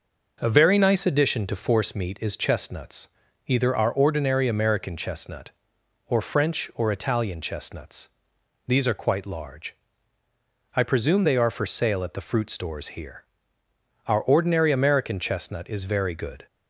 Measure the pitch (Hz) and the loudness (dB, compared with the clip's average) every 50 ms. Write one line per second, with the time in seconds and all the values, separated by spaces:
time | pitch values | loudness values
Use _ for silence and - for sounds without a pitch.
0 | _ _ _ _ _ _ _ _ 135 117 107 143 156 175 202 202 196 190 196 185 | _ _ _ _ _ _ _ _ -2 4 6 6 6 8 6 6 6 4 4 4
1 | - 185 139 143 143 123 - 117 101 95 98 - - - 120 110 104 - - 101 | 2 2 2 4 2 2 2 -2 -2 -2 -4 -4 0 2 2 2 2 0 -2 -2
2 | 92 90 98 - 113 107 - - - - 127 104 - - 95 80 69 - - - | -4 -4 -4 -4 -2 -2 -2 -2 0 0 0 0 0 -6 -6 -8 -8 -6 -6 -6
3 | - _ _ _ _ _ _ _ _ - 131 120 123 127 127 120 107 117 - 139 | -6 _ _ _ _ _ _ _ _ -2 0 2 2 0 2 2 0 0 2 2
4 | 139 151 147 151 143 135 131 135 131 123 107 107 110 110 107 98 - 95 85 78 | 2 2 2 0 0 0 0 0 0 0 0 2 2 2 0 0 -2 -6 -8 -6
5 | - 92 82 - - - 82 71 65 - _ _ _ _ _ _ _ _ _ _ | -6 -6 -4 -4 -6 -6 -8 -12 -12 -18 _ _ _ _ _ _ _ _ _ _
6 | _ _ 123 113 - - - 143 147 165 160 - - - _ - 113 110 104 - | _ _ -2 -2 -2 0 0 2 2 2 -2 -4 -8 -8 _ -2 0 0 0 -2
7 | - 135 123 120 117 104 87 82 80 - 87 82 - - - - 67 - - - | -2 -2 0 0 -2 -2 -4 -6 -6 -6 -6 -6 -6 -6 -8 -10 -12 -8 -8 -8
8 | - _ _ _ _ _ _ _ _ _ _ _ _ - 127 135 123 123 104 - | -8 _ _ _ _ _ _ _ _ _ _ _ _ 0 2 2 2 2 -2 0
9 | - - 98 98 95 101 92 80 76 69 69 82 - - _ _ _ _ _ _ | 0 0 0 0 -2 -6 -8 -8 -8 -10 -14 -12 -12 -14 _ _ _ _ _ _
10 | _ _ _ _ _ _ _ _ _ _ _ _ _ _ _ 131 123 - 139 120 | _ _ _ _ _ _ _ _ _ _ _ _ _ _ _ -2 0 2 2 2
11 | 107 143 180 202 196 160 131 123 120 117 - - 107 - - - 123 113 101 92 | 2 2 2 4 4 2 2 2 2 0 0 -2 -4 -2 0 0 0 0 0 0
12 | 92 90 - 95 - - - 113 107 - - - 92 82 78 73 73 - - 85 | -2 -4 -6 -10 -6 0 0 0 0 0 -4 -6 -6 -6 -6 -6 -8 -8 -8 -10
13 | 78 67 64 - _ _ _ _ _ _ _ _ _ _ _ _ _ _ _ _ | -12 -12 -14 -20 _ _ _ _ _ _ _ _ _ _ _ _ _ _ _ _
14 | _ - 110 110 - - 139 165 165 175 170 160 160 156 139 127 135 143 143 139 | _ 0 0 2 4 4 4 4 4 2 2 2 2 2 2 2 4 4 2 2
15 | - - 107 92 - - 98 87 - - 98 85 87 - 110 101 95 95 104 101 | 0 -2 -4 -4 -2 -4 -2 -2 -4 -6 -6 -8 -8 -6 -6 -6 -2 0 0 0
16 | 98 92 85 82 85 71 65 71 - _ _ _ _ | 0 -2 -4 -4 -8 -8 -8 -14 -18 _ _ _ _